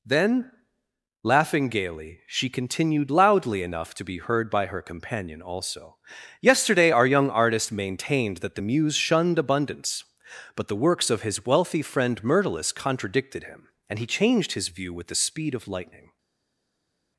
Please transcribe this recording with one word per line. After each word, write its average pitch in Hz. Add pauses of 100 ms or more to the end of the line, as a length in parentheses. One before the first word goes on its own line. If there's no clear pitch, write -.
Then, 208 (720)
laughing 139
gaily, 85
she -
continued 147
loudly 160
enough 85
to 104
be 90
heard 113
by 101
her 92
companion 85
also: 90 (440)
"Yesterday 180
our 120
young 139
artist 113
maintained 101
that -
the 104
Muse 143
shunned 170
abundance; 139 (500)
but -
the 104
works 165
of 110
his -
wealthy 160
friend 123
Myrtilus 127
contradicted 127
him, - (180)
and 104
he 117
changed 214
his 98
view 90
with 85
the -
speed 156
of 113
lightning." 92 (1080)